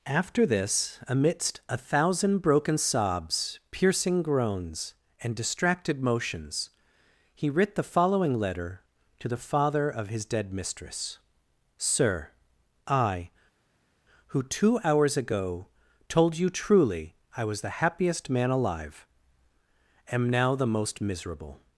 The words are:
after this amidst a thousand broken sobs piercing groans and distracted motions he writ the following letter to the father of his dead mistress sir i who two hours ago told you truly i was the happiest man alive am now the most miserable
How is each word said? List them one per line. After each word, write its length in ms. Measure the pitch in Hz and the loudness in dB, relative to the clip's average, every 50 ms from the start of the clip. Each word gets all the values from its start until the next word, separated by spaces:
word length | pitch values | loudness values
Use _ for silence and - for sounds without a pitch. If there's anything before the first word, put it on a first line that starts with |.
| _ | _
after 420 | 135 135 160 185 - _ 240 233 | 0 0 0 0 0 _ 2 2
this 500 | 156 113 98 95 - - - - - - - - | 4 2 0 0 0 -2 -2 -2 -4 -10 -16 -6
amidst 540 | - 127 135 139 165 170 - - - - - _ - | 0 2 4 4 2 2 0 -4 -6 -6 -8 _ -8
a 80 | 127 | -8
thousand 640 | - - - - 143 156 180 190 170 - 196 202 190 | -8 -4 0 2 2 4 2 2 2 2 2 2 2
broken 400 | - 165 143 147 147 - 156 151 | 4 4 4 4 4 2 0 0
sobs 800 | - - - 123 104 95 90 87 80 80 - - - - - - _ _ | 0 0 0 2 2 2 0 -2 -4 -4 -4 -4 -4 -6 -10 -14 _ _
piercing 540 | - - 185 190 185 - - 185 180 180 160 | -4 2 2 2 2 2 0 0 0 0 0
groans 720 | 156 143 131 120 107 101 92 90 82 80 - - - - _ _ _ _ _ | 2 2 2 2 0 -2 -4 -6 -8 -8 -10 -10 -12 -14 _ _ _ _ _
and 140 | - 117 113 | -6 -6 -4
distracted 680 | 113 113 - - - 185 175 180 175 _ - 147 131 | -4 -4 -6 -2 0 0 0 0 0 _ -4 -4 0
motions 720 | 131 127 117 117 - - - 85 76 73 - - - - _ _ _ _ _ _ _ _ _ _ _ _ _ | 0 0 0 0 -2 -6 -8 -10 -12 -10 -8 -8 -10 -10 _ _ _ _ _ _ _ _ _ _ _ _ _
he 160 | - - 147 | -4 -4 0
writ 240 | 135 165 202 202 - | 2 2 0 0 0
the 80 | - - | -6 -6
following 560 | - - 175 175 185 202 196 185 147 127 113 | 0 2 2 4 4 2 2 2 2 2 0
letter 420 | 104 95 90 87 87 87 95 - _ _ _ _ _ _ _ _ | 0 -2 -2 -4 -8 -8 -10 -14 _ _ _ _ _ _ _ _
to 80 | - | -6
the 100 | 120 120 | -6 -6
father 500 | 120 - - - 147 143 147 143 151 143 147 | -6 -6 -2 0 0 2 2 2 0 0 0
of 200 | - 113 107 98 | -2 -6 -8 -6
his 160 | 113 110 107 | -6 -8 -4
dead 260 | _ 120 110 104 95 | _ -2 -4 -2 -4
mistress 680 | 95 95 87 - - - 90 90 - - - - - - _ _ _ _ _ _ _ _ _ _ _ | -6 -6 -6 -8 -10 -10 -14 -14 -10 -10 -10 -10 -10 -14 _ _ _ _ _ _ _ _ _ _ _
sir 520 | _ - - - - 143 110 92 82 78 - _ _ _ _ _ _ _ _ _ _ _ | _ -2 -2 2 2 2 2 2 -2 -6 -12 _ _ _ _ _ _ _ _ _ _ _
i 420 | - 143 135 120 104 95 87 85 - _ _ _ _ _ _ _ _ _ _ _ _ _ _ _ _ _ _ _ | -2 0 2 2 0 0 -4 -8 -12 _ _ _ _ _ _ _ _ _ _ _ _ _ _ _ _ _ _ _
who 160 | _ - 143 127 | _ -4 -4 -4
two 380 | 131 - - 208 214 247 226 - | -4 -2 2 2 2 2 2 2
hours 340 | 165 151 151 147 143 - | 2 4 4 4 4 2
ago 520 | 143 120 - 110 101 95 92 87 87 95 _ _ _ _ _ _ _ _ _ | -2 -2 -2 -2 -2 -2 -4 -6 -8 -10 _ _ _ _ _ _ _ _ _
told 280 | - 165 165 170 160 | 4 4 4 4 4
you 120 | 160 180 185 | 0 -2 -2
truly 680 | 180 - - - 208 196 151 110 90 80 78 80 _ _ _ _ - | -2 -4 2 6 6 6 6 6 2 -4 -8 -10 _ _ _ _ -6
i 80 | - 117 | -4 -4
was 160 | 107 104 98 | -4 -4 -4
the 180 | - 101 - - | -6 -8 -2 0
happiest 500 | 160 170 170 - 185 175 165 - - - | 0 0 0 0 -2 -2 -2 -4 -4 -2
man 220 | 131 123 123 127 | 0 2 2 2
alive 560 | 131 131 123 101 85 80 78 78 - - - _ _ _ _ _ _ _ _ _ _ _ _ _ _ _ _ _ _ _ _ - | 2 0 0 0 -2 -4 -8 -12 -14 -20 -20 _ _ _ _ _ _ _ _ _ _ _ _ _ _ _ _ _ _ _ _ -6
am 180 | 123 123 123 120 | -2 0 0 2
now 280 | 120 123 127 127 135 | 2 2 2 2 2
the 100 | 131 135 | 0 0
most 340 | 120 110 107 107 - - - | 0 0 0 -2 -4 -4 -4
miserable 600 | 107 101 95 87 - 87 82 73 78 73 67 - _ _ _ | -4 -4 -4 -4 -8 -10 -10 -10 -12 -14 -14 -18 _ _ _